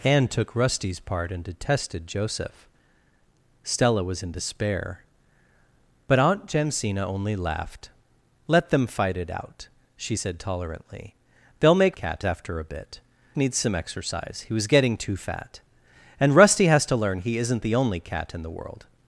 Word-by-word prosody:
Anne 135 -1 +5
took 110 +1 -3
Rusty's 115 -7 0
part 85 -2 -5
and 90 -2 -8
detested 90 - -4
Joseph. 105 +4 -6 1.0
Stella 115 -6 +2
was 90 0 -6
in 90 - -8
despair. 95 +2 -4 1.1
But 135 -1 +5
Aunt 200 +9 +3
Jamesina 125 - -1
only 100 +3 -4
laughed. 85 -5 -7 0.6
"Let 170 +2 +4
them 135 -6 +3
fight 95 -3 -2
it 90 -2 -6
out," - - -11 0.3
she - - -5
said 85 -2 -4
tolerantly. 90 -5 -9 0.5
"They'll 155 +2 +8
make 190 0 +4
cat - - -7
after 80 - -4
a 80 - -8
bit. 75 -2 -14 0.4
Needs 135 -3 0
some 120 -6 +1
exercise, 80 - -7
he - - -6
was 110 -1 0
getting 130 -4 +5
too 100 -1 -5
fat. - - -10 0.6
And 140 0 +5
Rusty 205 +1 +9
has 150 -3 +6
to 130 - +1
learn 100 -5 -2
he 115 +4 -3
isn't 120 -2 -1
the 110 0 -1
only 120 -10 +1
cat 85 - -8
in 85 - -9
the 80 - -10
world." 80 - -13
110 Hz, 160 wpm, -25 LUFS, 90-135 Hz, 1.1 s, Rusty